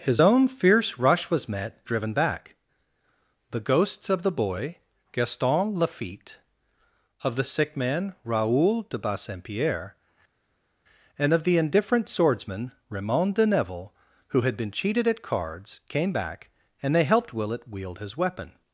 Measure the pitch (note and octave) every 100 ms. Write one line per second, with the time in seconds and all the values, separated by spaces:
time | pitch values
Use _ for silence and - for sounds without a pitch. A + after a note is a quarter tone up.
0 | - B2 E3+ B3+ C4 - F3+ A3 A3 -
1 | B2+ E3+ - D#3+ - G2 G#2 _ - A2+
2 | A2 G#2+ D#3 F#2 - _ _ _ _ _
3 | _ _ _ _ _ A#2 G#2 C3+ G3+ -
4 | - F#3 F#3+ D3 G2+ F2+ C3+ E3+ _ _
5 | _ - A#2+ - C3 D#3 G#3 G3 - -
6 | F#2+ F#2 - - _ _ _ _ _ _
7 | _ _ C3+ A#2+ B2+ - D3+ C#3+ B2+ D#3
8 | G3 - A#2 A2 A2 B2+ F3 A3+ G#3 A2+
9 | G#2+ G2+ - F#2 - G#2 D3+ F2 F#2 _
10 | _ _ _ _ _ _ _ _ _ _
11 | _ - C#3+ E3 E3 E3+ D#3 G3 G3+ A#3+
12 | - - E3 A2+ - F#2+ B2 _ _ G2+
13 | G2+ C3 F#3+ G3 A3 F#3+ F#2 F2 F#2 _
14 | _ _ _ C3+ B2 A2 A2 - G3 G#3+
15 | A#3 A3+ - G#2 D#2+ E2+ G#2 - _ C#3+
16 | F#3 D3 E2+ E2+ - _ _ _ C#3 E3
17 | C#3+ A3+ A#3 A2+ G#2+ A#2+ - G2+ F#2+ F2+
18 | G#2 A#2+ F3+ - E2+ _ _